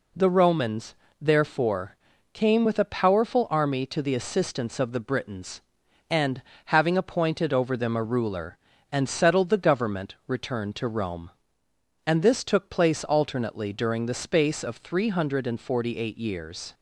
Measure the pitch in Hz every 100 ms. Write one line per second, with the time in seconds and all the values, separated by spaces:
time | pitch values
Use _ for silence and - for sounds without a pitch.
0 | _ 170 185 185 175 165 117 110 - _
1 | _ _ 151 151 151 - 117 95 98 _
2 | _ _ _ - 214 220 226 214 196 -
3 | 185 202 226 254 220 156 147 131 131 -
4 | 139 123 - 190 180 - 117 - 120 123
5 | 107 131 - 95 90 - _ _ _ _
6 | _ 165 143 127 - - - 156 156 185
7 | - 175 160 156 165 131 123 127 117 117
8 | 110 123 113 90 82 - _ _ _ 143
9 | 135 - 175 180 180 214 175 131 113 98
10 | 98 - - 127 - 120 104 - 123 110
11 | 92 87 85 _ _ _ _ _ _ _
12 | - 160 196 262 - 196 _ - 170 151
13 | - 151 147 131 113 - 104 101 117 113
14 | 117 123 - 175 151 156 123 - - 175
15 | 226 180 151 135 123 117 - 123 120 110
16 | 113 - 113 90 80 92 - _